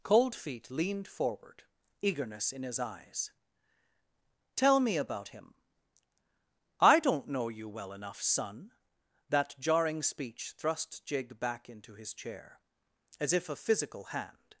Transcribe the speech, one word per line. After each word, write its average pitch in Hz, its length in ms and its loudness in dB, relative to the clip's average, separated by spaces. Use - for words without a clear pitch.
Cold 240 320 6
Feet 127 360 -10
leaned 190 360 -2
forward, - 560 -4
eagerness 135 500 -2
in 135 120 -8
his 123 160 -6
eyes. 101 520 -6
"Tell 269 240 6
me 233 180 2
about 113 320 -4
him!" 90 260 -18
"I 254 200 10
don't 180 280 2
know 131 220 -2
you 110 200 -10
well 101 240 -10
enough, 101 280 -10
son." 120 500 -2
That 143 300 0
jarring 156 440 2
speech - 540 -6
thrust - 480 -4
Jig 120 340 -4
back 120 300 -4
into 107 260 -16
his 107 180 -12
chair, - 460 -12
as 147 120 0
if 175 160 0
a 151 80 -4
physical 151 500 -2
hand. - 360 -8